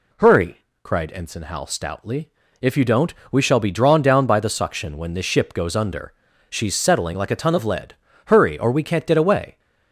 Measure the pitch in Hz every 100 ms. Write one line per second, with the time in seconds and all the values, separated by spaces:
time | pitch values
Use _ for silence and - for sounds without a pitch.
0 | _ _ 233 160 85 - _ _ - 90
1 | 80 92 82 90 78 78 67 - 76 -
2 | 101 135 160 _ _ _ 127 147 120 113
3 | 170 - - 131 151 127 101 92 131 156
4 | 135 135 127 107 104 - 85 - 87 73
5 | 85 87 90 135 113 - 85 110 107 76
6 | - _ _ _ _ - 104 - - 156
7 | 85 92 98 - 160 165 110 82 - -
8 | _ _ - 220 110 76 113 139 147 165
9 | - 160 170 196 - _ _ _ _